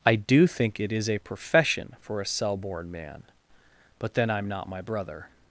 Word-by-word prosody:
I 115 -1 +8
do 130 - +6
think 115 - -2
it 105 +1 -3
is 110 0 -1
a 105 -2 0
profession - - +2
for 105 -1 -6
a - - -8
cell 105 -1 -1
born 85 -3 -9
man, 80 -5 -13 0.8
but - - -6
then 120 -2 +2
I'm 100 -2 -2
not 95 -2 -7
my 95 0 -9
brother. 95 -6 -7
105 Hz, 195 wpm, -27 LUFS, 95-110 Hz, 0.8 s, I